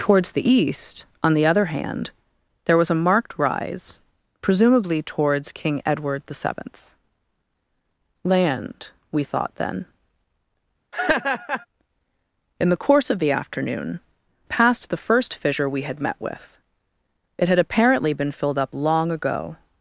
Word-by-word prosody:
Towards 190 -3 +4
the - - 0
east, 255 0 +1 0.2
on 160 -1 +4
the 155 0 +4
other 205 +6 +5
hand, 160 -5 -5 0.6
there 165 - +5
was 170 0 +3
a 165 -1 +2
marked 190 +7 +2
rise - - -3 0.4
presumably 195 -5 +4
towards 145 -1 -1
King 150 -3 -3
Edward 145 -2 -2
the - - -11
Seventh. - - -8 1.3
Land, 180 -7 0 0.2
we 150 -1 0
thought 135 - -4
then. - - -5 2.7
In 175 - +3
the 180 - +4
course 285 - +3
of - - 0
the 150 -2 +2
afternoon 135 - -4 0.4
passed 235 0 +3
the 175 - -3
first 235 +7 +1
fissure 145 -1 -1
we 135 0 -4
had 130 -3 -7
met - - -2
with. - - -10 0.8
It 180 0 +1
had 180 -1 +5
apparently 220 -4 +3
been 145 0 -3
filled 145 0 -3
up 135 -1 0
long 160 +3 +1
ago. 160 - -4
165 Hz, 135 wpm, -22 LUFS, 145-195 Hz, 2.7 s, other